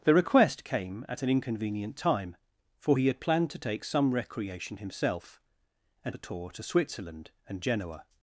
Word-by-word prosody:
The 155 - +8
request 220 +6 +6
came 95 +6 -4
at 150 - -6
an 130 - 0
inconvenient 110 -5 -1
time, 100 - 0 0.4
for 145 -2 +4
he 130 +1 +3
had 130 -1 +1
planned 165 -1 +2
to - - -9
take 105 -3 -4
some 140 -4 +2
recreation 105 -5 -5
himself, 100 -2 -4 0.6
and - - -5
a - - -11
tour 90 +1 -9
to 110 - -11
Switzerland 95 - -2 0.2
and 95 -2 -8
Genoa. 90 -8 -2
110 Hz, 165 wpm, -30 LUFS, 95-140 Hz, 0.6 s, The